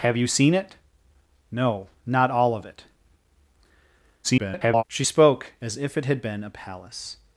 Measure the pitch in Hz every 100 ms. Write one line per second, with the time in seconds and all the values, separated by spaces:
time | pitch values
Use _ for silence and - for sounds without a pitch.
0 | 120 120 120 - 143 180 196 - _ _
1 | _ _ _ _ _ 113 127 101 95 _
2 | - 127 127 120 123 110 95 - - _
3 | _ _ _ _ _ _ _ _ _ _
4 | _ _ - 127 98 95 117 113 113 -
5 | 135 - 151 127 - _ 117 110 143 165
6 | 135 135 110 104 104 - - 92 92 -
7 | - - _